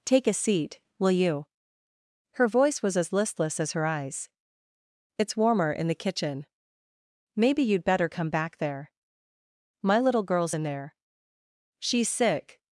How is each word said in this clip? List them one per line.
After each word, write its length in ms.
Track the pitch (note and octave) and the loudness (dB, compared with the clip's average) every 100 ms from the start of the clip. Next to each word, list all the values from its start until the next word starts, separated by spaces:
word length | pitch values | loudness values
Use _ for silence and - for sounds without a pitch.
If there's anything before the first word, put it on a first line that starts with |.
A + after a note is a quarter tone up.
"Take 220 | - C4 B3 | 4 2 2
a 60 | |
seat, 480 | G3 - F#3 D3+ - _ _ | 0 0 0 -2 -10 _ _
will 120 | F#3+ | 0
you?" 360 | F#3 F3+ D3 D#3 _ _ _ _ _ _ _ _ | 2 0 -2 -8 _ _ _ _ _ _ _ _
Her 140 | - A#3+ | -2 2
voice 340 | B3 D4 C#4+ | 4 2 2
was 140 | G3+ | -2
as 180 | F3+ E3 | 0 0
listless 460 | F#3+ G#3+ - D#3 - | -2 -2 -2 -4 -2
as 140 | D#3 | -4
her 120 | E3 | -2
eyes. 440 | D#3 D#3 C#3 - - _ _ _ _ _ _ _ _ - | -2 -4 -6 -10 -14 _ _ _ _ _ _ _ _ -4
"It's 200 | G#3+ A3 | -4 2
warmer 340 | A3 A3 D#3 | 2 4 2
in 160 | - E3 | 0 -2
the 80 | E3 | -2
kitchen. 500 | G3 - D#3 C#3 D3+ _ _ _ _ _ _ _ _ - | -4 -4 -6 -6 -12 _ _ _ _ _ _ _ _ 0
Maybe 280 | A#3+ C#4+ | 2 2
you'd 200 | A#3+ G3 | 2 2
better 260 | F#3+ F#3 E3+ | 2 0 0
come 220 | - D#3+ | -2 -2
back 280 | D#3+ D#3 _ | -2 -4 _
there. 340 | D3+ C#3 D3 _ _ _ _ _ _ _ _ _ | -6 -6 -12 _ _ _ _ _ _ _ _ _
My 160 | G3 G#3+ | 2 4
little 240 | C4 A#3+ | 4 2
girl's 320 | F#3+ F3+ E3+ | 0 -2 0
in 100 | D#3+ | -2
there. 320 | D#3 C#3 C#3 _ _ _ _ _ _ _ _ _ | -4 -6 -12 _ _ _ _ _ _ _ _ _
She's 300 | - A#3+ A3+ | -2 0 0
sick." 520 | - A#3 D3+ - - _ | 2 0 0 -6 -20 _